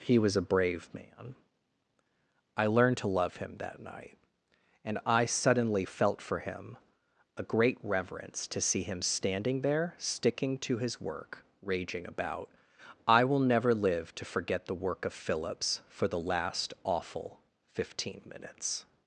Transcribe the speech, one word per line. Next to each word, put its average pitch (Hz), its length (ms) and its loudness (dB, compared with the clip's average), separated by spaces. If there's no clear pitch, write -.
"He 123 160 4
was 107 180 4
a 98 60 4
brave 90 520 2
man. - 420 -16
I 107 80 4
learned 120 320 6
to - 100 -4
love 90 280 0
him 95 220 -10
that - 220 -10
night - 380 -16
and 107 220 -4
I 117 220 6
suddenly 117 580 4
felt 101 360 0
for 87 180 -4
him 95 360 -10
a 98 60 -6
great 113 400 2
reverence 95 640 -4
to - 120 -6
see - 220 0
him 92 220 -6
standing 107 580 -2
there 151 380 0
sticking - 600 0
to 117 200 -2
his 120 200 -4
work 80 460 -10
raging 92 460 -4
about. 85 420 -6
I 117 160 8
will 139 160 4
never 120 360 4
live 90 400 0
to - 100 -10
forget 90 400 -4
the 98 80 -6
work 90 320 -4
of 92 80 -4
Phillips - 720 -4
for - 200 -2
the 87 120 -2
last 87 540 -2
awful - 580 -4
fifteen - 520 -8
minutes. - 640 -10